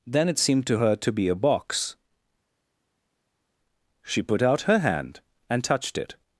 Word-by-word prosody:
Then 150 +7 +1
it 170 -4 0
seemed 135 -4 +3
to 115 -4 +1
her 110 -1 +3
to 120 - -2
be 100 -4 -1
a 90 - +2
box. 90 - -1 2.1
She - - -2
put 110 +2 -1
out 130 +4 +3
her 215 +2 +4
hand 70 - -2 0.3
and 120 +1 -1
touched 120 - -1
it. - - -8
120 Hz, 160 wpm, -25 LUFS, 105-145 Hz, 2.1 s, her